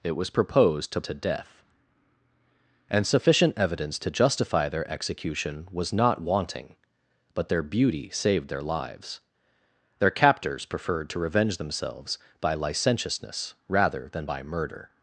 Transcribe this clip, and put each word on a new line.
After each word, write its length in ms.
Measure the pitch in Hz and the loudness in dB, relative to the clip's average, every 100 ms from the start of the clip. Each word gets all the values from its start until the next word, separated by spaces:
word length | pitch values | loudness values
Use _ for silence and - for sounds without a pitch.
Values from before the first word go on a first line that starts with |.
It 120 | 85 | -4
was 160 | 78 92 | -4 0
proposed 600 | - 101 139 101 76 - | 0 4 6 6 4 -4
to 80 | - | -6
to 120 | - | -4
death; 480 | 71 95 73 - _ _ _ _ _ _ _ _ _ _ _ _ _ _ | -4 -2 -4 -8 _ _ _ _ _ _ _ _ _ _ _ _ _ _
and 160 | 107 101 | 0 2
sufficient 520 | 139 - 156 170 - | 4 6 6 4 2
evidence 420 | 92 85 76 - | -2 0 -6 -4
to 100 | 95 | -6
justify 600 | - 131 - - 85 73 | 2 2 4 0 0 0
their 200 | 80 - | -2 -4
execution 760 | 78 - 80 82 73 76 76 90 | -6 -6 -6 -6 -4 -6 -8 -8
was 220 | 90 87 | -6 -2
not 300 | 101 120 92 | 2 2 2
wanting; 540 | 85 98 85 64 67 - _ _ _ _ _ | 0 0 0 -8 -12 -20 _ _ _ _ _
but 160 | - 85 | -6 0
their 120 | 123 | -2
beauty 480 | 76 104 135 78 78 | 0 2 2 2 -6
saved 360 | - 107 95 71 | -2 2 2 0
their 140 | 71 | -6
lives; 580 | 73 80 62 50 - - _ _ _ _ _ _ _ _ | -4 -4 -6 -12 -16 -18 _ _ _ _ _ _ _ _
their 100 | 98 | 2
captors 540 | - 147 139 73 67 | 6 6 6 -2 -6
preferred 460 | - 78 - 82 78 | -6 -6 -2 -4 -4
to 100 | 87 | -4
revenge 380 | 85 98 107 90 | 0 2 2 -2
themselves 600 | 78 - 67 65 69 - _ _ | -6 -6 -8 -8 -10 -10 _ _
by 140 | 82 | -4
licentiousness 1000 | 78 76 76 131 117 - - 53 - - - - | -2 -4 0 0 0 -2 -8 -8 -12 -12 -14 -2
rather 400 | 95 90 69 65 | 2 2 0 -8
than 120 | 85 | -8
by 200 | 73 69 | -6 -8
murder. 480 | 69 82 73 - - _ | -6 -4 -4 -8 -18 _